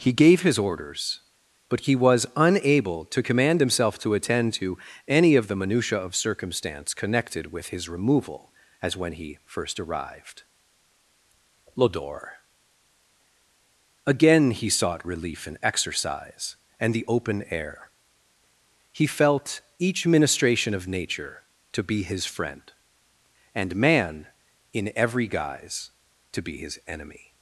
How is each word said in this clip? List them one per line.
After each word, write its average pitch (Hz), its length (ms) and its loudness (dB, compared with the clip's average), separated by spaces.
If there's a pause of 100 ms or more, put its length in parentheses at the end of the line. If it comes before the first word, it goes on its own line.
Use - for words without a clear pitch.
He 127 120 2
gave 165 280 6
his 170 160 2
orders, 82 640 -6 (480)
but 120 120 -2
he 139 140 2
was 123 300 6 (100)
unable 143 680 2
to - 160 -2
command 135 380 2
himself 120 400 2
to 107 160 0
attend 117 400 0
to 92 240 -4 (280)
any 156 280 6
of 113 120 4
the 101 80 -2
minutiae 101 460 0
of 92 140 -10
circumstance 90 800 -6
connected 101 560 -4
with 82 160 -10
his 87 200 -8
removal. 92 640 -2 (300)
As 92 160 -4
when 87 160 -6
he 78 320 -12
first - 340 -10
arrived, 80 680 -10 (1300)
LODORE. 87 600 -2 (1700)
again 151 460 6
he 107 180 -4
sought 85 340 -2
relief 85 420 -8
in 76 160 -12
exercise - 920 -6 (240)
and 113 140 0
the 113 140 -4
open 113 420 -2
air. 78 400 -8 (1000)
He 151 160 2
felt - 540 0 (180)
each 180 260 0
ministration 139 680 4
of 90 120 -6
nature 78 560 -8 (300)
to - 100 -2
be 101 220 -2
his 90 200 -6
friend, 71 480 -8 (800)
and 95 220 -4
man, 98 540 0 (440)
in 107 220 -4
every 117 320 0
guise, 76 640 -8 (400)
to 101 120 -6
be 82 160 -10
his 76 280 -12
enemy. 76 560 -14